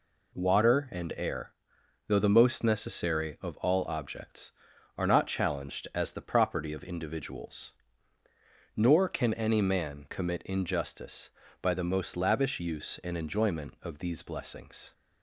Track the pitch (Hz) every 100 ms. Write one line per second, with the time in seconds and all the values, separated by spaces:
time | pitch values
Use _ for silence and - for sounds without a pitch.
0 | _ _ _ - 92 98 113 135 139 87
1 | 85 - 85 65 - _ _ _ _ _
2 | - 104 101 107 123 - 113 107 - -
3 | 87 80 80 73 87 78 90 95 82 80
4 | 71 - - - - _ - - _ -
5 | 92 127 - - 92 71 69 - - -
6 | 87 - - 120 - 82 76 78 - 87
7 | 80 80 - 64 - - - _ _ _
8 | _ _ _ _ _ _ _ - 113 160
9 | 190 - 117 107 110 110 95 95 82 73
10 | 71 - 87 87 - 95 92 90 82 -
11 | 69 - - _ - _ 92 87 87 95
12 | 90 90 90 113 135 - 85 78 - -
13 | 87 87 78 101 110 80 71 - 87 76
14 | 87 82 - 78 - - - - - _
15 | _ _